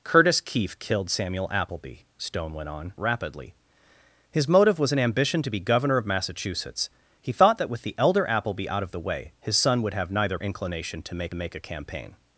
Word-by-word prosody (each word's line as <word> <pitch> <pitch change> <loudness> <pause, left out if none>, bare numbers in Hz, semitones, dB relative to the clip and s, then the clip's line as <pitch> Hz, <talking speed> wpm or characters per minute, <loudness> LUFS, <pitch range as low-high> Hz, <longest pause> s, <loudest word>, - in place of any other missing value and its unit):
"Curtis 165 +1 +7
Keefe 105 -8 -4
killed 100 -5 -2
Samuel 95 +1 -1
Appleby," - - -5
Stone 80 -2 -6
went 75 -1 -8
on, 75 +5 -10
rapidly. 120 0 -4 0.8
"His 155 -2 0
motive 195 +2 +7
was 145 -2 +2
an 140 - +2
ambition 135 +6 +2
to 135 - -5
be 105 - -3
governor 120 +7 +3
of 115 - -2
Massachusetts. 95 -1 -3 0.3
He 125 - -5
thought 200 - +7
that - - -3
with 120 -1 -6
the - - -7
elder 190 +1 +4
Appleby 105 -3 -2
out 100 +1 -2
of 95 - -12
the 90 - -7
way, - - -6
his 110 - 0
son 125 +1 +5
would 105 -2 -3
have 95 -1 -4
neither 100 -3 0
inclination 95 -5 -6
to - - -11
make 85 0 -6
make 85 -1 -7
a - - -9
campaign. - - -10
105 Hz, 200 wpm, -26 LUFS, 95-135 Hz, 0.8 s, Curtis